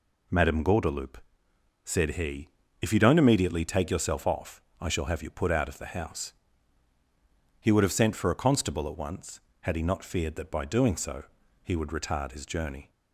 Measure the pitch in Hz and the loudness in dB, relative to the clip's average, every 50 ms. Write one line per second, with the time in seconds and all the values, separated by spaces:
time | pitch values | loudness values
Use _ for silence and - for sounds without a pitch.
0 | _ _ _ _ _ _ - 87 85 82 78 80 78 87 101 113 - 82 73 71 | _ _ _ _ _ _ 2 4 4 4 4 2 2 2 2 4 2 0 -2 -4
1 | 67 65 - - - _ _ _ _ _ _ _ _ _ _ _ _ - - 92 | -8 -10 -14 -20 -20 _ _ _ _ _ _ _ _ _ _ _ _ -4 -2 -2
2 | 80 73 71 90 85 73 69 69 80 _ _ _ _ _ _ _ - - 110 104 | -2 -2 -2 -6 -6 -6 -6 -10 -14 _ _ _ _ _ _ _ -4 0 2 6
3 | 110 113 151 175 151 123 113 92 92 90 90 85 82 - - 95 90 - 95 85 | 6 8 8 8 8 8 6 6 4 0 0 -2 -4 0 0 0 0 0 -2 -2
4 | - - 80 73 - 92 80 - - - - - _ _ _ _ 85 82 - 85 | -2 -2 -4 -2 -2 -4 -4 -4 -8 -18 -20 -20 _ _ _ _ -6 -4 -4 -4
5 | 76 - 87 - 80 - _ - 95 87 82 78 71 67 - - - - - 92 | -2 -4 -4 -4 -6 -14 _ -4 -2 0 0 0 0 -4 -8 -14 -16 -10 -10 -10
6 | 82 - - - - - _ _ _ _ _ _ _ _ _ _ _ _ _ _ | -10 -10 -10 -12 -12 -12 _ _ _ _ _ _ _ _ _ _ _ _ _ _
7 | _ _ _ _ _ _ _ _ _ _ _ _ _ 113 104 104 101 92 - - | _ _ _ _ _ _ _ _ _ _ _ _ _ 4 6 6 4 4 4 2
8 | 113 110 - - - 92 80 - - 127 143 - - - 71 78 76 76 78 80 | 2 2 2 -2 -2 -2 -2 2 2 2 2 2 -2 -4 -4 -4 -6 -6 -6 -8
9 | 78 71 90 - - - - - _ _ _ _ - 95 82 82 80 87 95 - | -8 -8 -8 -12 -14 -18 -20 -20 _ _ _ _ -6 -4 -4 -2 0 -2 -2 -2
10 | - - - 92 82 78 78 - 78 - - 78 69 73 107 117 135 117 87 - | -4 -6 -4 -4 -4 -4 -6 -8 -10 -6 -6 -6 -6 -2 0 2 2 2 0 -2
11 | - 71 67 67 - _ _ _ _ _ _ _ _ - 92 80 78 76 80 76 | -6 -8 -10 -12 -14 _ _ _ _ _ _ _ _ -4 -4 -4 -2 -4 -6 -8
12 | - - 82 73 69 67 - 73 65 - - 85 80 73 67 67 - _ _ _ | -6 -4 -6 -6 -6 -8 -10 -14 -12 -8 -6 -6 -4 -6 -8 -12 -16 _ _ _
13 | _ _ | _ _